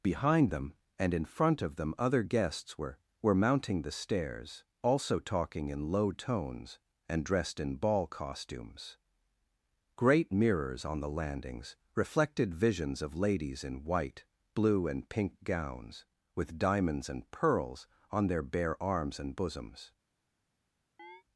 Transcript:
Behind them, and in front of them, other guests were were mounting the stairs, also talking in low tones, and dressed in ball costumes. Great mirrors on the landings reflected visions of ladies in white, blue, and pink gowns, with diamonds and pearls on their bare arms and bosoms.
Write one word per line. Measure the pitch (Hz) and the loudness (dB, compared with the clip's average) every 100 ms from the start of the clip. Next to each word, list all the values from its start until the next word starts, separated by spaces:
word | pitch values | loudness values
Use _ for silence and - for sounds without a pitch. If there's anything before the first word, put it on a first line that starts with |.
Behind | 98 80 139 160 123 | 2 2 4 6 4
them, | 76 69 - _ - | 2 -6 -10 _ -2
and | 92 | 2
in | 85 | 2
front | 78 - 160 156 | -2 2 2 4
of | 87 | 0
them, | 73 78 - | -2 -4 0
other | 123 131 | 2 2
guests | 92 117 90 - - - | 2 2 0 -4 -12 -8
were | 71 - _ _ | -8 -8 _ _
were | 107 | 4
mounting | 95 110 139 - 92 | 6 4 2 0 -2
the | 76 | -2
stairs, | - - 101 73 57 60 - _ _ | -8 -4 -2 -2 -6 -12 -16 _ _
also | 120 135 - 90 | 0 0 0 -2
talking | - 90 80 87 73 | 0 -2 -2 -4 -4
in | 71 76 | -2 0
low | 98 104 | 2 0
tones, | 87 - 113 69 60 58 - _ _ - | -2 -4 -2 -2 -8 -14 -18 _ _ -4
and | 82 73 | -2 2
dressed | 92 82 - | 0 0 -4
in | 71 67 | -4 0
ball | 107 104 85 | 0 0 -2
costumes. | - 71 67 - 65 58 - - - _ _ _ _ _ _ _ _ _ - | -6 -8 -8 -10 -12 -12 -16 -18 -18 _ _ _ _ _ _ _ _ _ 2
Great | 120 156 165 | 4 6 4
mirrors | 95 113 87 67 64 69 | 4 4 4 0 -4 -4
on | 76 | -4
the | 73 | -2
landings | 76 76 69 64 60 64 - _ - | -4 -4 -4 -6 -10 -12 -18 _ -2
reflected | 101 160 151 - 110 | 0 2 2 2 -2
visions | 82 113 87 73 69 | 2 2 2 -2 -4
of | 76 | -4
ladies | 78 101 95 73 65 | 0 0 0 -2 -6
in | 69 67 | -8 -8
white, | 76 87 69 - _ _ _ | -2 0 -2 -8 _ _ _
blue, | - 107 101 82 | 2 4 4 2
and | 69 - | -2 -4
pink | - 98 - | -2 -2 -2
gowns, | 98 90 73 62 55 - _ _ _ | -4 -2 -2 -8 -12 -18 _ _ _
with | - 87 82 | -4 -4 2
diamonds | 95 101 90 71 67 | 2 4 2 0 -4
and | 64 - | -10 -10
pearls | - 165 110 64 65 - _ _ | 0 2 2 0 -8 -16 _ _
on | 104 98 | 0 2
their | 85 | 2
bare | 67 87 82 76 | 0 0 0 0
arms | 95 92 73 - | -2 0 -2 -4
and | 69 69 | -8 -4
bosoms. | 90 73 53 - - _ _ _ _ _ _ _ _ _ _ _ 427 480 _ | -4 -6 -12 -16 -20 _ _ _ _ _ _ _ _ _ _ _ -18 -18 _